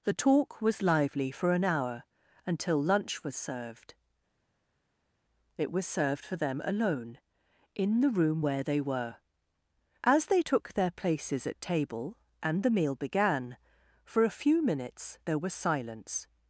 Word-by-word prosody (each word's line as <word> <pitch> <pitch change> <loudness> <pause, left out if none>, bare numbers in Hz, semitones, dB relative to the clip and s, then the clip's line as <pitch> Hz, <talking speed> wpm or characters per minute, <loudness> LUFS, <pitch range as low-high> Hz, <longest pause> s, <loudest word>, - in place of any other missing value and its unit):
The 205 - +1
talk 275 0 +3
was 220 0 +1
lively 145 -6 +2
for 175 +6 0
an 180 +1 +2
hour, 130 -9 -1 0.4
until 170 -3 0
lunch 195 +6 +1
was 145 -5 -6
served. 120 -4 -7 1.7
It - - -1
was 185 +1 -1
served 140 -5 0
for 185 - -6
them 145 -2 -3
alone, 160 - -2 0.6
in 210 +4 +1
the 285 - +5
room 160 - +2
where 140 -2 0
they 145 +1 0
were. 130 -4 -3 0.9
As 285 +5 +6
they 385 -3 +5
took 290 -6 +1
their 185 -3 +1
places 155 -7 -2
at - - -6
table 150 - -3 0.3
and 160 +5 0
the 255 - +4
meal 160 - +2
began, 140 -4 0 0.5
for 225 - +2
a - - +3
few 300 +9 +2
minutes 135 - -2
there 155 -3 0
was 185 +3 -1
silence. 120 - -1
160 Hz, 150 wpm, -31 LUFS, 135-200 Hz, 1.7 s, As